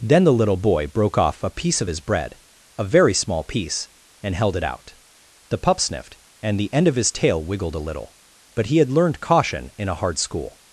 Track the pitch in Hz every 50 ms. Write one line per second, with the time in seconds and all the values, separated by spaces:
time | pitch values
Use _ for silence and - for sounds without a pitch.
0 | 120 113 143 180 190 165 127 117 113 104 98 90 101 110 90 76 76 71 - 110
1 | 104 101 - 104 87 76 - - - - - - - 175 170 - 113 90 82 85
2 | - - 107 85 71 - - - _ _ _ _ _ _ _ - 107 95 120 175
3 | 185 123 92 - - - 87 80 78 - - 123 87 78 - - - - _ _
4 | _ _ _ _ - 101 92 85 113 101 85 90 87 69 62 - - - - -
5 | _ _ _ _ _ _ _ _ _ _ 117 110 - 180 185 - - - - 64
6 | - - - _ _ _ _ _ - 110 104 98 104 - - 143 180 170 135 123
7 | 107 - - - - 143 92 80 78 82 101 98 95 82 76 80 76 80 76 73
8 | 55 - _ _ _ _ _ _ _ _ _ - 107 110 147 165 147 127 131 156
9 | 175 170 135 - - - 170 160 - - - 73 64 65 _ - 104 95 87 82
10 | 101 90 80 - - - - 82 65 - - _ _ _